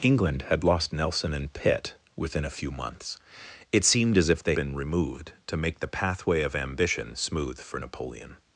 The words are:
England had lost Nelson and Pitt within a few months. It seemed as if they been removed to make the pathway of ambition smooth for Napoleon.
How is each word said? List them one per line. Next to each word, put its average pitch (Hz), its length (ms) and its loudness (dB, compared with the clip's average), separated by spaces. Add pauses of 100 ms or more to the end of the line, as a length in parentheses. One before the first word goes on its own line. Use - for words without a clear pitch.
England 95 480 4
had 78 140 2
lost 87 300 2
Nelson 78 380 0
and 71 220 -4
Pitt - 400 0 (220)
within 78 280 -2
a 69 60 -4
few 69 220 -6
months. - 480 -10 (520)
It 104 140 4
seemed 117 320 6
as 82 120 6
if 82 120 4
they 80 140 2
been 71 200 0
removed 71 600 -2 (140)
to - 100 -4
make 82 220 -2
the - 80 -4
pathway 92 540 0
of 71 140 -2
ambition 67 600 -2
smooth 67 440 -4
for - 180 -10
Napoleon. 62 580 -10 (200)